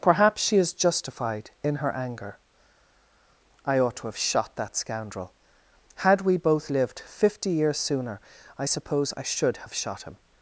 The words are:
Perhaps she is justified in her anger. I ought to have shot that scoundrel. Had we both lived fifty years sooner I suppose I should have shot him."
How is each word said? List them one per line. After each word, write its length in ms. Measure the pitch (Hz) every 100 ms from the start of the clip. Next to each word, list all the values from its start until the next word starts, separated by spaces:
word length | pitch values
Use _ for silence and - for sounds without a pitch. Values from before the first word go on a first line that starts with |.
Perhaps 400 | 185 165 208 208
she 160 | - 202
is 160 | 170
justified 760 | - 175 - 151 - 117 107 - _
in 120 | 147
her 160 | 147 143
anger. 480 | - 127 117 101 - _ _ _ _ _ _ _ _ _ _ _ _
I 120 | - 135
ought 180 | 127 -
to 100 | 113
have 100 | -
shot 380 | - 123 -
that 200 | - 107
scoundrel. 580 | - - 113 110 101 90 _ _ _ _ _ _ -
Had 240 | 190 196
we 160 | 190 185
both 340 | 160 156 -
lived 300 | 139 123 -
fifty 500 | - - 208 - 196
years 280 | 160 151 139
sooner 420 | - 139 123 101 - - - -
I 80 |
suppose 500 | 139 151 - 143 143 -
I 60 |
should 340 | - - 139 -
have 160 | -
shot 300 | - 113 98
him." 140 | - - _ _